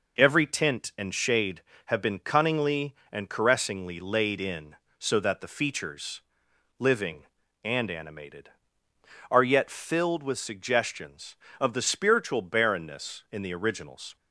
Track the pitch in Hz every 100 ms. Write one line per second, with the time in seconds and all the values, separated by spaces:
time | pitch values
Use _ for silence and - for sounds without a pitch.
0 | _ - 135 160 151 - 156 120 - -
1 | 98 - - 117 101 85 _ - - 113
2 | 107 98 - 147 160 156 147 147 143 _
3 | _ 104 98 - 113 127 - 98 90 85
4 | 92 110 107 98 98 85 76 - _ _
5 | - 110 98 95 - - 147 - 85 73
6 | - - _ _ _ _ _ _ 127 120
7 | 95 78 _ _ _ _ 107 123 107 82
8 | 78 78 71 71 - _ _ _ _ _
9 | _ - - 123 127 135 - - - 165
10 | 175 170 139 123 - 101 - 120 113 -
11 | 76 71 - - - - 135 123 - -
12 | 202 233 - 123 90 113 113 95 80 71
13 | - - _ 107 95 87 110 101 73 65
14 | - - _